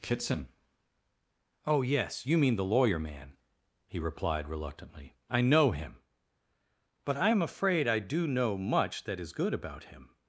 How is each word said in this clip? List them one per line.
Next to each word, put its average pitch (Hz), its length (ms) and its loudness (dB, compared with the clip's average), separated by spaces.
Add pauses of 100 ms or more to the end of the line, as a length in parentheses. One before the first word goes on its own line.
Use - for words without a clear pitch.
"Kitson? 135 480 -4 (1160)
Oh 151 160 2
yes, 127 440 -2
you 156 120 2
mean 135 180 4
the 95 100 0
lawyer 107 340 4
man," 71 380 -8 (500)
he 92 120 -6
replied 80 480 -2
reluctantly. 76 680 -10 (140)
"I 120 120 2
know 135 300 6
him, 71 260 -6 (1080)
but 139 120 0
I 170 120 2
am 220 140 4
afraid 170 460 0
I 113 120 2
do 139 280 -2
know 123 300 2
much 101 460 0
that 92 160 -4
is 85 120 -8
good 175 220 -2
about 78 320 -8
him. 78 240 -20 (180)